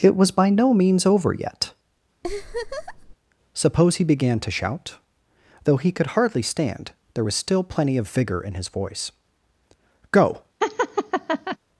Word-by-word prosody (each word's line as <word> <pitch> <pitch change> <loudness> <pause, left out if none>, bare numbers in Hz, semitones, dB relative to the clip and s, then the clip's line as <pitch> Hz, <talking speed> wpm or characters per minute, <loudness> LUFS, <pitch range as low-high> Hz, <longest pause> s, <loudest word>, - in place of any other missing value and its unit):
It 190 0 +7
was 190 -1 +5
by 185 +1 +4
no 235 +6 +5
means 185 -3 +4
over 195 0 +4
yet. - - -4 1.8
Suppose 170 +1 +4
he 185 - +1
began 130 -7 +2
to - - -6
shout? - - -5 0.7
Though 145 -3 +4
he 180 +6 +1
could 165 -1 -2
hardly 220 - +1
stand, - - -3 0.2
there 115 - -1
was 105 -2 -1
still 190 - +1
plenty 150 -7 -1
of 110 -5 -3
vigor 105 -9 -2
in 100 0 -10
his 95 -1 -6
voice. 95 0 -6 1.0
'Go - - +4
165 Hz, 135 wpm, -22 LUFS, 120-190 Hz, 1.8 s, It